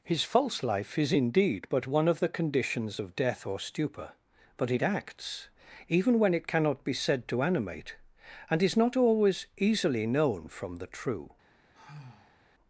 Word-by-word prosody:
His 165 -6 +1
false 235 +1 +1
life 100 - -3
is, 150 -3 +1
indeed, 145 +9 +2
but 135 -3 0
one 155 +4 +2
of 170 -2 +3
the 175 - +1
conditions 135 - -2
of 95 -4 -8
death 125 -4 -1
or 95 - -5
stupor, 150 -3 -6 0.4
but 125 - -2
it 125 -1 0
acts, - - -4 0.4
even 190 +8 +4
when 205 -5 +4
it 165 - -3
cannot 150 -4 +1
be 140 - -2
said 125 -1 0
to 120 +1 -1
animate, 100 - -2 0.5
and 160 +2 +2
is 190 +1 +3
not 235 +2 +3
always 220 -7 +4
easily 195 - +2
known 120 - 0
from 90 - -10
the 90 +1 -10
true. - - -7
150 Hz, 160 wpm, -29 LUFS, 120-185 Hz, 0.5 s, even